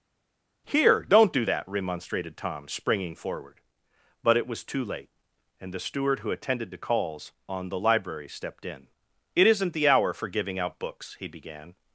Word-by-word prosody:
"Here, 300 +1 +5
don't 215 0 +8
do 125 -4 +1
that," - - -1
remonstrated 90 -3 -5
Tom, 70 0 -7
springing 90 +1 -2
forward. - - -8 0.6
But 115 0 +6
it 120 - 0
was 120 -2 -6
too 135 -2 -4
late, 105 - -8 0.5
and 95 -1 -11
the 95 - -6
steward 140 0 -1
who - - -4
attended 120 -7 -3
to 95 - -12
calls 80 -11 -3 0.2
on 95 -1 -6
the 90 - -4
library 95 -9 +1
stepped - - -10
in. 65 0 -10 0.5
"It 185 +3 +8
isn't 195 -6 +4
the 150 -2 +4
hour - - +5
for - - -6
giving 95 0 -3
out 90 0 -3
books," - - -9
he - - -8
began. 75 +2 -14
100 Hz, 175 wpm, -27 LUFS, 90-135 Hz, 0.6 s, don't